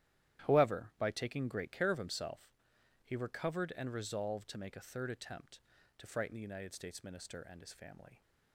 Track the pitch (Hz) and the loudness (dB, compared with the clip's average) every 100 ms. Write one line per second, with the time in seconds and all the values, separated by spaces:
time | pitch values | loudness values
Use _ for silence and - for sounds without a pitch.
0 | _ _ _ - - 147 127 87 110 _ | _ _ _ -4 8 10 10 6 -4 _
1 | 110 - 123 143 127 107 87 - 185 160 | 0 2 -2 0 0 0 -4 2 2 4
2 | 92 - 80 - - _ _ _ _ _ | 0 -2 -4 -6 -14 _ _ _ _ _
3 | - 123 123 - 165 170 175 - 127 117 | -4 -2 -2 -2 -2 0 -2 -2 -2 -2
4 | 104 110 104 107 104 101 98 - - 123 | 0 0 2 0 -4 -8 -8 -8 -8 -4
5 | 127 113 - - - - _ - - - | -2 -4 -6 -10 -10 -20 _ -20 -20 -20
6 | - 117 107 113 104 95 95 - 90 - | -4 -2 -2 -4 -6 -6 -6 -6 -8 -8
7 | 101 90 - 90 85 90 - - - 87 | -10 -10 -8 -10 -10 -14 -14 -14 -14 -14
8 | - - _ _ _ | -18 -20 _ _ _